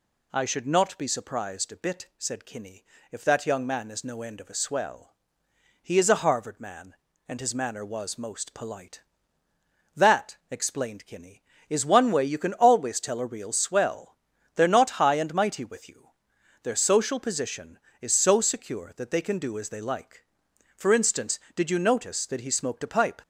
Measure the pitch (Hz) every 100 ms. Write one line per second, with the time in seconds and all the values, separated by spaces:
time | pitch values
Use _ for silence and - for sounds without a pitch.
0 | _ _ _ 135 127 143 123 170 190 -
1 | 135 - - 127 101 95 - 101 175 180
2 | - _ - 113 - 123 98 95 _ _
3 | _ 120 - 147 156 135 127 131 107 107
4 | 127 117 117 104 - - - 139 90 62
5 | _ _ _ _ _ _ _ _ - 180
6 | 185 214 170 123 107 - 107 87 95 _
7 | _ _ - 123 127 120 127 104 104 110
8 | 98 - 117 95 - - 113 101 90 -
9 | _ _ _ _ _ _ _ _ _ -
10 | 196 160 - - _ 120 - 143 120 104
11 | - 98 87 98 _ _ _ 151 143 220
12 | 254 160 139 147 180 208 240 233 127 -
13 | - 120 123 113 101 - - 190 147 -
14 | - _ _ _ _ - 170 214 254 -
15 | 147 147 156 170 214 - 117 90 - -
16 | _ _ _ _ _ _ 127 107 - 208
17 | 208 262 - 170 120 - 82 85 _ _
18 | 120 - 180 208 220 - - 113 85 -
19 | 123 170 165 196 139 107 104 107 110 120
20 | - - _ _ _ _ _ _ 190 233
21 | 220 - 110 - _ - 170 180 185 247
22 | 95 - - 131 127 - - - 143 214
23 | 190 -